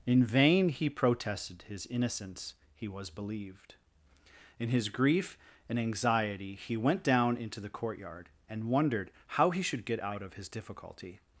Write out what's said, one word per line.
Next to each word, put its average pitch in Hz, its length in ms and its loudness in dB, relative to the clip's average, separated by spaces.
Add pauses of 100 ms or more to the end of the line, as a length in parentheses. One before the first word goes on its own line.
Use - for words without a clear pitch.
In 123 200 6
vain 151 440 6
he 147 200 -2
protested 113 760 0
his 101 180 -8
innocence; 113 680 -4 (200)
he 113 120 -8
was 98 220 -8
believed. 101 680 -10 (840)
In 120 100 -2
his 117 200 2
grief 143 480 2 (320)
and 120 100 -2
anxiety 107 760 0
he 113 200 -6
went 120 280 2
down 120 340 4
into 110 220 -8
the 101 100 -10
courtyard 95 600 -8 (200)
and 110 200 -6
wondered 123 420 2 (160)
how 170 240 4
he 180 100 -2
should 131 240 -4
get 113 160 -2
out 101 200 -6
of 95 120 -12
his 98 160 -12
difficulty. 92 720 -14 (180)